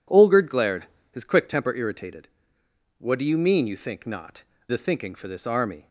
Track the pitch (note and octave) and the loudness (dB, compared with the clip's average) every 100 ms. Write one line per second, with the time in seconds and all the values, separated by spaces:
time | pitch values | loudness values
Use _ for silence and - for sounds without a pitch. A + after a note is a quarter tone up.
0 | _ F#3+ G#3 G3 E3 B2+ G#2+ F#2 - _ | _ 6 8 6 2 0 0 -2 -8 _
1 | _ B2 - F#3 - D3+ B2+ B2 A2+ G2 | _ -16 0 0 0 -4 -4 -4 -6 -6
2 | F#2 D#2+ - _ _ _ _ _ _ _ | -14 -16 -20 _ _ _ _ _ _ _
3 | A#2 B2+ C#3+ D#3+ E3+ F#3+ A2+ F#2+ C3 F#2+ | -4 -2 0 0 2 2 0 -6 -10 -10
4 | A#2 G2+ E2 - _ _ - A#2+ - D#3 | -10 -10 -12 -20 _ _ -6 -4 -2 -4
5 | G2 F#2 F#2+ F#2 A#2+ A#2+ A2+ D2+ _ | -6 -12 -14 -10 -4 -2 -2 -6 _